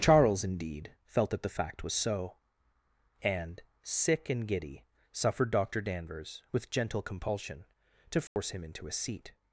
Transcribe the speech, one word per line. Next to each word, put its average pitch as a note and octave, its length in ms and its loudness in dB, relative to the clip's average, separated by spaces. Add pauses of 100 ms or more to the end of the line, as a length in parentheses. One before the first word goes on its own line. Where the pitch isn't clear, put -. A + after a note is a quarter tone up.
Charles, C3+ 420 8
indeed, E2 520 -4 (100)
felt - 260 2
that G2+ 120 -2
the G2 80 -4
fact - 340 -4
was F2 80 -4
so, G2 460 -2 (840)
and, F2+ 400 -4 (200)
sick - 480 0
and A#2 180 -2
giddy, D#2+ 380 -4 (260)
suffered A#2+ 380 2
Doctor G#2 320 0
Danvers, E2+ 600 -8 (120)
with - 160 -2
gentle A2+ 320 0
compulsion, F#2+ 640 -6 (440)
to E3 120 0
force - 300 -4
him F2+ 120 -6
into D#2+ 240 -10
a D2 60 -8
seat. - 400 -8 (200)